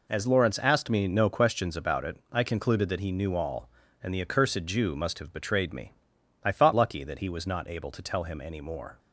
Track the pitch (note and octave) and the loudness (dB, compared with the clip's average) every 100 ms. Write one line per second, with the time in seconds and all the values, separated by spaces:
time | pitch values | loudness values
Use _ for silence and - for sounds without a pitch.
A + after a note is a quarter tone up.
0 | _ A2 A2+ B2+ A#2 G2 B2 D3+ - A2 | _ -2 4 4 4 4 2 2 2 0
1 | F#2+ G2+ G#2+ - A#2 - F2+ D#2+ E2+ C2+ | 2 4 2 4 2 2 -4 -4 -2 -2
2 | C#2+ - _ A#2+ A#2+ A2 B2 A2 F#2+ F2+ | -2 -10 _ -2 0 0 2 2 2 0
3 | G2 F#2 G2 F2 D2 A#1+ - _ _ _ | -2 0 0 0 -2 -6 -10 _ _ _
4 | F#2+ F#2 F2+ - C3+ G2 E2+ G#2 G#2 C#2+ | -6 -4 0 2 2 0 -2 -2 0 0
5 | E2+ - D#2+ D#2+ - G2+ F2+ B1+ A1+ _ | -4 -4 -10 -10 -2 0 0 -6 -12 _
6 | _ _ _ _ G#2 - D3+ A#2 A2+ D#2 | _ _ _ _ -4 6 6 6 2 0
7 | C#2 C#2 F#2+ E2+ F#2 F2+ D#2+ E2 C#2+ - | -8 -6 -4 -4 -4 -4 -6 -8 -8 -10
8 | - F#2+ E2 D#2 D2 D#2+ D2 D#2+ A1+ - | -6 -4 -4 -8 -8 -10 -8 -10 -10 -16
9 | _ | _